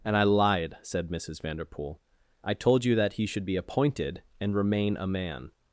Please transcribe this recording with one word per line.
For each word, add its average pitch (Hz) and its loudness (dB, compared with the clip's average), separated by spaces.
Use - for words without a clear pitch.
"And 107 2
I 104 6
lied," 101 4
said 85 -4
Missus 82 -6
Vanderpool. 78 -8
"I 104 -4
told 123 4
you 120 4
that 104 2
he 110 -2
should 98 -4
be 92 0
appointed 90 -2
and 101 -2
remain 104 2
a 95 -6
man. 87 -6